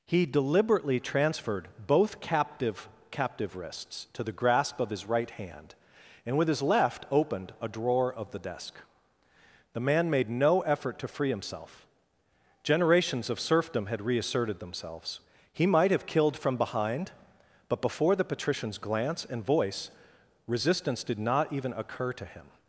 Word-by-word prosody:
He 175 +1 +3
deliberately 150 - +3
transferred 140 - -1 0.2
both 200 +9 +4
captive 145 - -2 0.2
captive - - -4
wrists - - -9
to - - -5
the 110 - -5
grasp 125 +5 +2
of 125 -4 -1
his 105 -2 -6
right 115 +1 0
hand 95 -6 -13 0.5
and 125 +5 -1
with 165 0 +4
his 145 -3 +1
left 140 - +3
opened 140 -11 0
a 115 - -4
drawer 125 +3 0
of 110 -4 -9
the - - -8
desk. - - -10 1.0
The 115 - -4
man 155 +6 +3
made 130 -5 +2
no 145 +10 +4
effort 145 -5 -1
to - - -5
free 145 -2 -2
himself. 105 -7 -7 0.7
Generations 165 -5 +4
of 120 - -2
serfdom 160 -10 +1
had 115 -3 -4
reasserted 120 -3 -1
themselves; 80 -2 -8 0.3
he 165 - +2
might 185 +1 +5
have 175 - +2
killed 155 -1 +2
from 135 -4 0
behind, 120 - -2 0.6
but - - -2
before 170 +6 +3
the 185 - +2
patrician's 120 - -3
glance 110 +10 -2
and 120 -4 -7
voice 95 0 +1 0.6
resistance 140 +2 +1
did 120 -4 -4
not 135 +8 +1
even 130 -3 -4
occur 125 +3 -5
to 125 - -11
him. - - -18
130 Hz, 155 wpm, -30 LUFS, 115-155 Hz, 1.0 s, might